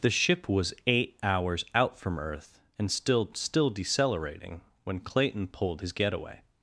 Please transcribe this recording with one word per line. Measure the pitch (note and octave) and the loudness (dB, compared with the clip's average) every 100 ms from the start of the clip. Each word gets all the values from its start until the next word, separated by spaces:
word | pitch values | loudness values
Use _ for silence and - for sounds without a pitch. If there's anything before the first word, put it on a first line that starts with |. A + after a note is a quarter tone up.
The | B2 | 2
ship | - - F3+ - | 2 2 2 2
was | G2 E2+ - - | 2 2 0 2
eight | A#2+ - _ | 2 0 _
hours | G2+ F#2+ F2+ E2+ - | 0 2 0 -2 0
out | A#2 B2+ | 2 2
from | - G2 E2 | 0 -4 -2
Earth | D#2 D2+ - - _ - | -4 -8 -12 -20 _ -6
and | G2+ | -4
still | - - A#2+ G#2+ | -2 2 2 0
still | - - D#3 C#3+ | -6 -2 2 2
decelerating | G2+ F2+ - C#3 F2+ D2+ D2 F2+ E2+ _ _ | 0 -2 2 2 0 -4 -8 -12 -12 _ _
when | - F#2 | -6 -4
Clayton | - C3 C3+ G#2 F#2+ | -2 0 0 0 -6
pulled | - F#2+ E2 | -2 -2 -2
his | F#2 | -6
getaway. | - G2+ E2+ D#2 - _ _ | -2 -2 -2 -8 -14 _ _